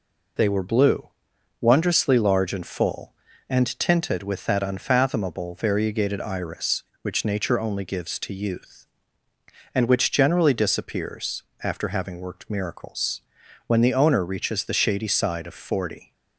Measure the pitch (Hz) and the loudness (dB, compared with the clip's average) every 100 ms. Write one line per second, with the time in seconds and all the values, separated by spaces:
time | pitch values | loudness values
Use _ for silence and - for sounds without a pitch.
0 | _ _ _ - 107 98 92 113 139 87 | _ _ _ 0 2 2 0 4 4 2
1 | - _ _ _ _ _ 113 139 175 175 | -4 _ _ _ _ _ 4 4 4 0
2 | - 127 104 95 95 95 87 - 104 - | 4 4 4 2 2 -4 -6 -2 -2 -2
3 | - _ _ _ _ 127 123 - - 175 | -12 _ _ _ _ 0 0 0 0 0
4 | - 92 98 98 - 101 98 95 - 127 | 0 -4 -2 -4 -2 0 -2 -4 0 2
5 | 135 120 95 90 87 87 107 104 107 107 | 2 0 -4 -6 -8 -2 0 2 0 0
6 | 101 98 95 95 85 - - - _ _ | -2 -2 -4 -4 -6 -6 -4 -4 _ _
7 | 104 - 107 104 - 117 110 101 95 92 | -6 -2 -2 -2 0 -2 0 -4 -4 -6
8 | 82 - - 95 101 90 - - _ _ | -4 -8 -8 -6 -4 -6 -10 -20 _ _
9 | _ _ _ _ _ - - 131 120 127 | _ _ _ _ _ -20 -4 0 4 4
10 | - - 139 175 160 117 107 - - 95 | 2 2 2 4 2 4 2 0 -2 -6
11 | 82 - - - _ _ 98 - 98 98 | -6 -6 -6 -6 _ _ -6 -4 -2 -2
12 | 92 87 92 - - 101 92 - - - | -4 -8 -10 -12 -6 -4 -4 -8 -12 -4
13 | - - _ _ - - _ 117 123 123 | -4 -4 _ _ -20 -20 _ 4 4 4
14 | 156 120 87 95 - 107 - - - 101 | 4 4 0 -4 -4 -4 -2 0 0 0
15 | 107 - 98 85 82 - - 101 87 87 | 0 0 0 -2 -8 -12 -4 -2 -2 -8
16 | - _ _ | -18 _ _